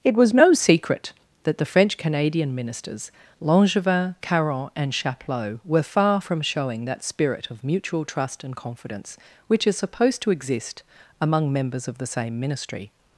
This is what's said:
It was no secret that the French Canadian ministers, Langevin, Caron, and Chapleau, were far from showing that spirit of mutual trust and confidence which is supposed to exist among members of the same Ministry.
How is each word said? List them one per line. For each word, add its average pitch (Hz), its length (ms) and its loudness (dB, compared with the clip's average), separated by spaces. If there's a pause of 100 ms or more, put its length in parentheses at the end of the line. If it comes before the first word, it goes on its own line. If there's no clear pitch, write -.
It 233 120 4
was 226 180 6
no 320 200 8
secret - 600 2 (300)
that 156 160 -2
the 151 60 2
French 196 300 4
Canadian 151 600 -2
ministers, 117 560 -8 (280)
Langevin, 185 800 2
Caron, 151 540 0
and 143 160 -2
Chapleau, 120 720 -6
were 160 200 2
far 202 360 2
from 170 220 -4
showing 127 440 -4
that 127 180 -6
spirit - 480 -4
of 113 120 -14
mutual 160 400 -2
trust - 400 -6
and 131 140 -10
confidence - 600 -12 (320)
which 220 180 2
is 196 100 0
supposed 240 460 0
to 214 80 0
exist 131 520 -4 (380)
among 156 300 2
members 135 380 -2
of 120 100 -10
the 131 80 -8
same 117 320 -6
Ministry. 127 540 -8 (240)